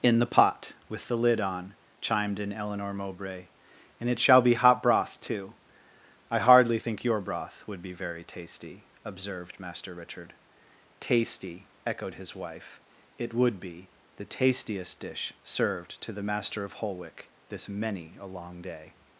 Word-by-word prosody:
"In 120 -1 +7
the 120 - +4
pot, - - +4 0.2
with - - -8
the 120 - 0
lid 120 -1 +4
on," 95 -1 -4 0.3
chimed 105 -2 0
in 100 0 -3
Eleanor 100 -1 -5
Mowbray, 95 -2 -8 0.5
"and 120 - -2
it 125 - +1
shall 130 +2 +9
be 120 -1 +5
hot 125 0 +7
broth - - +2
too." 100 -3 -5 0.8
"I - - +2
hardly 125 -2 +8
think 115 -1 -4
your 115 -3 +1
broth 95 - -7
would 100 -4 -9
be 90 0 -9
very 85 -2 -7
tasty," 85 0 -11 0.2
observed 95 -2 -8
Master 90 -1 -9
Richard. 85 -1 -12 0.7
"Tasty," 95 -6 0 0.2
echoed - - -4
his - - -8
wife; - - -11 0.3
"it 120 -1 -5
would 120 -3 +2
be 90 0 -12 0.3
the - - -10
tastiest 110 -8 0
dish - - -5
served - - -1
to - - -6
the 100 - -8
Master 105 0 -2
of 100 - -8
Holwick 90 -6 -8 0.2
this - - -7
many 100 -5 -6
a 100 - -11
long 90 -2 -11
day." 80 -3 -12
100 Hz, 160 wpm, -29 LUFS, 90-115 Hz, 0.8 s, shall